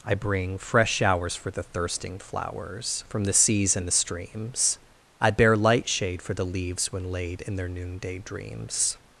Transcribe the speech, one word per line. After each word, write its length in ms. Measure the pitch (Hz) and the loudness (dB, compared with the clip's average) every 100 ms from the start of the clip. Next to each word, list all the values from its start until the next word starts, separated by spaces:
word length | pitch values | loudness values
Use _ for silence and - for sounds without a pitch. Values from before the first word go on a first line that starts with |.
I 120 | 104 | -2
bring 420 | 101 104 98 92 95 | -2 0 -2 -2 -6
fresh 340 | - 120 110 | 2 4 4
showers 440 | - 104 90 87 | 4 4 4 0
for 160 | - 98 | -4 -6
the 100 | - | -8
thirsting 560 | - - 87 - 95 92 | -6 -4 -2 -4 -6 -10
flowers, 840 | - 98 82 98 90 95 - - - | -8 -6 -6 -8 -10 -8 -6 -6 -4
From 180 | 110 | -2
the 80 | 98 | 2
seas 420 | 92 - 107 98 | 4 6 4 2
and 120 | 101 87 | 2 2
the 40 | |
streams; 880 | - - 87 95 110 110 - - - - _ _ _ | 0 0 -6 -10 -10 -8 0 0 0 -10 _ _ _
I 100 | 113 | 2
bear 260 | 107 113 | 6 6
light 320 | 110 110 120 - | 8 6 4 2
shade 360 | - 98 90 | -2 -2 -6
for 100 | - | -6
the 120 | 98 | -4
leaves 460 | 92 92 90 90 - | -2 -2 -4 -2 -4
when 120 | 95 | -4
laid 400 | 90 90 87 90 | -4 -4 -4 -6
In 120 | - | -6
their 120 | 95 90 | -4 -4
noonday 500 | 90 90 90 92 92 | -6 -8 -8 -8 -8
dreams. 800 | - 95 104 110 113 - - - - _ | -8 -10 -10 -10 -6 0 0 0 -16 _